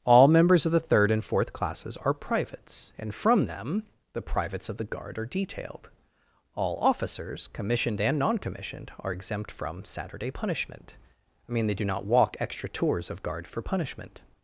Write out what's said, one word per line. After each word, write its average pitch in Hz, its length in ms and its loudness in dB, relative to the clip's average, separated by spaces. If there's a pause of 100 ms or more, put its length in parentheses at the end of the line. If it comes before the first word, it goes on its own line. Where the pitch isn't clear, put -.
All 123 240 10
members 170 380 6
of 160 60 2
the 165 80 4
third 104 320 4
and 110 120 2
fourth 107 300 0
classes 92 440 -6
are 139 160 0
privates, - 840 -6
and 107 160 -6
from 208 340 4
them 120 360 -4 (300)
the 117 80 -4
privates 90 480 -2
of 95 80 -6
the 110 80 -4
guard - 320 -8
are 110 80 -4
detailed. - 640 -6 (640)
All 92 240 -2
officers, - 680 -2
commissioned 107 520 -2
and 127 180 0
non 185 200 0
commissioned, - 640 -8
are 98 100 -2
exempt 104 400 -4
from 82 340 -8
"Saturday - 460 -4
punishment." - 680 -6 (500)
I 120 60 -6
mean 113 140 2
they 104 80 0
do 104 100 -2
not 98 200 -2
walk 110 360 4
extra - 260 -6
tours 120 420 0
of 95 140 -8
guard 82 240 -6
for - 140 -6
punishment. - 600 -6 (220)